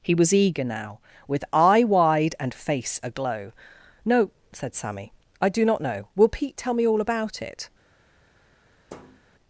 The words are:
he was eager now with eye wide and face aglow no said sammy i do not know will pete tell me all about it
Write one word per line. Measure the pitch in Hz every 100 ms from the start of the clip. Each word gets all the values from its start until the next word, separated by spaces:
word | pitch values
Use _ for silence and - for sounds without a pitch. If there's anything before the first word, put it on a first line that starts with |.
he | -
was | 170 170
eager | 196 196 151
now | 127 110 107 104 _ - -
with | 139 -
eye | 156 175 220
wide | 240 190 160 156 156 -
and | 131
face | - - 143 - -
aglow | 123 117 131 110 98 - - - _ _
no | 214 247 202 _ _
said | - 127
sammy | - 110 101 98 _ _ _
i | 190
do | 220
not | 220 -
know | 139 101 101
will | 190 220
pete | - 277 -
tell | 254
me | 240 233
all | 214
about | 214 226 220 -
it | - - - _ _ _ _ _ _ _ _ _ _ _ _ - - _ _ _